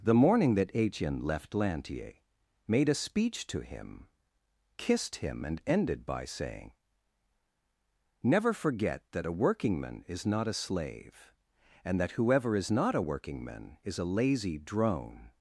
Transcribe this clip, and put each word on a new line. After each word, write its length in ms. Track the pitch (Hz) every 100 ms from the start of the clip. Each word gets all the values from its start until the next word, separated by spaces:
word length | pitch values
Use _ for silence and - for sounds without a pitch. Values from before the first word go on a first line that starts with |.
The 120 | 110
morning 400 | 113 143 233 147
that 160 | 98 95
Etienne 460 | 117 110 - 80 67
left 340 | 71 78 -
Lantier 600 | 104 104 78 - 65 53 - _ _ _ _ -
made 220 | 113 147
a 60 |
speech 500 | 143 - 208 233 - -
to 120 | 80
him, 480 | 62 62 50 50 - _ _ _ _ _ _ -
kissed 400 | - 233 - -
him 280 | 78 58
and 180 | 67 80 -
ended 380 | 185 143 65
by 180 | 64 64
saying: 480 | 64 - 65 53 52 _ _ _ _ _ _ _ _ _ _ _ _ _ _ _
"Never 300 | 117 180 233
forget 500 | 208 160 113 98 67 _
that 160 | 90 80
a 60 |
workingman 720 | 85 147 220 120 80 62 57 -
is 180 | 87
not 220 | 104 104 110
a 60 |
slave, 800 | - - 92 73 55 50 - - _ _ _ _ -
and 160 | 92 92
that 140 | 90
whoever 420 | - 117 135 120
is 160 | 104 87
not 240 | 107 208
a 60 | 143
workingman 800 | 76 71 - 67 60 55 - -
is 140 | 101 95
a 60 |
lazy 540 | 87 98 131 135 101 76
drone." 720 | 76 104 110 78 57 58 58 _